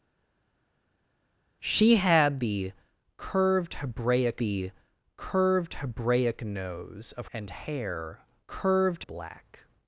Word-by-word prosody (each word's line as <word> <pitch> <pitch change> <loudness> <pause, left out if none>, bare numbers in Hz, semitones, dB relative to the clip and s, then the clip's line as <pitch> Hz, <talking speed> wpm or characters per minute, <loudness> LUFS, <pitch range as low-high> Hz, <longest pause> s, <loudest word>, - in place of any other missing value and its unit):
She 230 +1 +7
had 160 -7 +5
the 100 -6 -2 0.5
"curved 190 -2 +1
Hebraic 125 -2 -1
the 100 -5 -3 0.5
curved 185 -2 +1
Hebraic 120 -2 -1
nose 100 +2 -7
of 120 - -10
and 105 -4 -8
hair 90 - -7 0.3
curved 190 -2 +1
black." 85 +1 -12
125 Hz, 85 wpm, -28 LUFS, -, 0.5 s, She